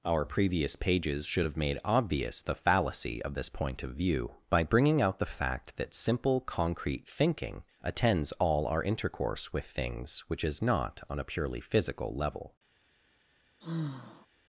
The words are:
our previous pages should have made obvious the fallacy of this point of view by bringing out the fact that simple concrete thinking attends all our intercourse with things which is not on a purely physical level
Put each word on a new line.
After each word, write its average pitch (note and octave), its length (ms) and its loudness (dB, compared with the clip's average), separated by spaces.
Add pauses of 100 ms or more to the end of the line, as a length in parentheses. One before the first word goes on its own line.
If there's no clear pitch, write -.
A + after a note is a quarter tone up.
our E2 220 2
previous F2 500 2
pages D#2 520 0
should F2+ 180 2
have D#2 140 0
made D2 260 0
obvious E2 580 0
the - 140 -2
fallacy C2+ 680 0
of D2 100 -4
this C2+ 160 -2
point C#2 340 -4
of B1+ 120 -8
view D2 360 0 (180)
by E2+ 140 4
bringing C#3 380 6
out F#2+ 180 0
the F2 80 0
fact - 520 -6
that - 140 -4
simple C3 480 2
concrete E2 680 -2
thinking B2 560 -2 (180)
attends F2 500 2
all D2+ 360 2
our D#2 160 2
intercourse - 720 -2
with D2 100 -2
things - 640 -6
which - 160 -2
is D2+ 160 -2
not F2+ 480 0
on D2 100 -4
a C#2 60 -4
purely C2 380 -4
physical B1+ 520 -2
level D2 400 -4 (2000)